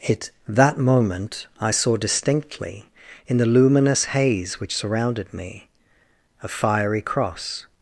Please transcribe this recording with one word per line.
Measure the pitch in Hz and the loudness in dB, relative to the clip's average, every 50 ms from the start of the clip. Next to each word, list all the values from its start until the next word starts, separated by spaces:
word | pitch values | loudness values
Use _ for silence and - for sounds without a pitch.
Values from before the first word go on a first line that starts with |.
It | - - 110 - - - _ _ _ | 0 -2 -2 -2 -4 -16 _ _ _
that | - 104 117 135 143 - 165 | -2 2 4 4 4 4 0
moment | 131 127 131 127 113 101 90 92 98 107 - - - - _ _ | 2 4 4 4 2 2 -2 -4 -8 -10 -10 -14 -16 -18 _ _
I | 107 110 | -2 -2
saw | 110 - - 123 113 | -2 0 0 0 0
distinctly, | 104 110 101 - - - - 143 151 143 - - - 98 92 - 104 - _ _ - - - - - _ | 0 -2 -4 -4 -2 0 0 -2 -2 -4 -8 -12 -12 -10 -10 -10 -14 -20 _ _ -20 -20 -20 -20 -20 _
in | - 127 | -2 0
the | 120 120 | 2 2
luminous | 113 117 127 131 135 139 139 139 139 135 - - - - | 4 6 6 6 8 6 6 4 4 2 0 -2 -2 0
haze | 135 135 135 113 95 90 90 - | 0 2 2 0 0 -4 -8 -8
which | - 101 - - | -10 -8 -8 -6
surrounded | - - 101 110 113 117 123 120 110 92 - - | -6 -4 -2 -2 0 -2 -2 -2 -4 -8 -10 -10
me, | 87 90 90 - 95 - _ _ _ _ _ _ _ _ _ _ _ _ _ _ _ | -12 -12 -12 -14 -18 -20 _ _ _ _ _ _ _ _ _ _ _ _ _ _ _
a | - | -12
fiery | - - - - 107 104 107 104 104 107 107 | -10 -4 -2 0 0 2 2 0 0 -2 -2
cross. | - - - 139 123 92 87 - - - - - - _ _ _ | -4 -2 -2 -2 -2 -2 -6 -10 -12 -12 -12 -12 -14 _ _ _